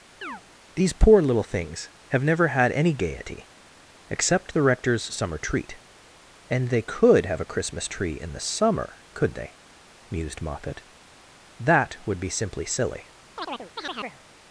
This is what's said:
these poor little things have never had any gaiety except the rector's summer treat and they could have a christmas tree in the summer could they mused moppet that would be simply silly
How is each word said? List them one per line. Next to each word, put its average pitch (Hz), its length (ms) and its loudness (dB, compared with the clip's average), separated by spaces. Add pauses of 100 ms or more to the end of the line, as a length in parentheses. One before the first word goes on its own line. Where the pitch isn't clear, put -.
(760)
these 180 180 2
poor 214 280 10
little 123 220 2
things - 480 -6 (160)
have 131 160 2
never 160 260 4
had 127 220 2
any 160 220 2
gaiety - 580 -6 (580)
except - 440 0
the 160 100 2
rector's 123 400 2
summer 85 340 -6
treat - 400 -6 (720)
and 127 200 0
they 120 120 2
could 160 440 4
have 92 160 -4
a 98 40 -4
christmas - 420 -6
tree 82 320 -6
in 78 140 -10
the 69 60 -12
summer - 760 -4
could - 220 -2
they - 240 -12 (500)
mused 80 320 -6
moppet 76 420 -10 (760)
that 135 460 2
would 98 140 -4
be 92 100 -6
simply - 360 -6
silly - 460 -6 (1400)